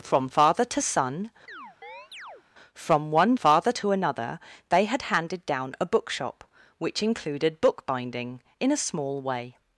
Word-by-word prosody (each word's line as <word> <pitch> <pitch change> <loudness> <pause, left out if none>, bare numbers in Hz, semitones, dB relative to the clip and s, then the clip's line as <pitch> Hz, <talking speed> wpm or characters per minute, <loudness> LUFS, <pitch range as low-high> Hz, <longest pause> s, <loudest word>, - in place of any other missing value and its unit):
From 130 -2 0
father 155 - +5
to 285 +4 -3
son, 180 - -1 1.4
from 155 -2 0
one 170 +11 +5
father 165 +2 +5
to 205 0 -1
another, 165 -8 -2 0.3
they 175 +3 +5
had 265 +6 -2
handed 175 +2 -2
down 130 -2 -4
a 185 - 0
bookshop, 225 +5 -3 0.3
which - - -3
included 160 -7 -2
bookbinding 125 -1 -2 0.2
in 260 +2 +2
a 295 0 +1
small 140 -6 -4
way. 125 -2 -6
155 Hz, 135 wpm, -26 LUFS, 135-200 Hz, 1.4 s, father